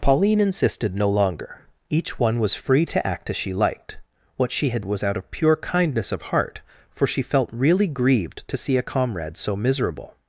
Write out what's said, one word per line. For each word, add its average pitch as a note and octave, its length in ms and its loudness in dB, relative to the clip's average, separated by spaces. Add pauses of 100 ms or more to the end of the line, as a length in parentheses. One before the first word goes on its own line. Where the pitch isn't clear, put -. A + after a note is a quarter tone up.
Pauline G3+ 400 4
insisted A#2+ 540 0
no G2+ 140 2
longer. G2 500 -2 (300)
Each - 280 -2
one A#2 220 2
was G#2+ 140 2
free D3+ 320 2
to - 200 -2
act F#2 240 -4
as G2 60 -4
she - 160 -6
liked. - 460 -2 (400)
What B2 140 0
she C#3+ 180 -2
had A2 160 -4
was G2 180 -2
out G2+ 140 -2
of - 140 -8
pure D#3 260 2
kindness D#3 560 -2
of - 100 -6
heart, - 380 -2 (300)
for - 160 0
she C3+ 160 -2
felt - 280 0
really E3 360 2
grieved B2+ 600 0
to - 100 -4
see C3 200 2
a B2+ 60 0
comrade F#2 540 -4
so G2+ 200 -2
miserable. A2+ 580 -2 (140)